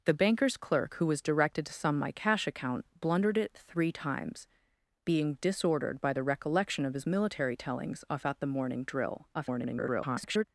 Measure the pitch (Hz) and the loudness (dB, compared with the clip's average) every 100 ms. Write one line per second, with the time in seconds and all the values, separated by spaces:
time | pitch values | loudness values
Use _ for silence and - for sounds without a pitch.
0 | - 151 202 226 269 - - 147 - - | 2 4 4 6 2 0 0 0 0 -2
1 | 165 151 - 151 151 - 151 - 156 147 | 0 2 2 4 2 2 -6 -2 0 0
2 | 139 - 214 220 - - 127 123 - _ | -2 -2 0 2 0 -4 -4 -4 -8 _
3 | 165 175 202 214 214 - - 170 165 - | 0 2 2 2 -2 -8 -6 0 0 0
4 | 147 - 80 - - _ _ _ _ _ | -4 -4 -6 -10 -18 _ _ _ _ _
5 | - 160 151 143 180 196 175 151 131 135 | 0 2 2 0 -2 2 2 2 0 0
6 | 139 135 135 139 147 170 202 - 139 139 | 0 2 0 0 2 0 0 -2 -2 0
7 | 160 190 208 - 131 120 - 127 - 165 | 0 0 0 0 -2 -2 -4 -4 -6 -8
8 | - 147 143 139 139 135 131 123 131 135 | -6 -4 -2 -2 -2 -2 -2 -2 -4 -2
9 | 110 - - 160 143 123 123 120 120 117 | -2 -4 -6 -6 -4 -4 -2 -4 -2 -2
10 | 135 123 - 208 220 | 0 -4 -2 -2 0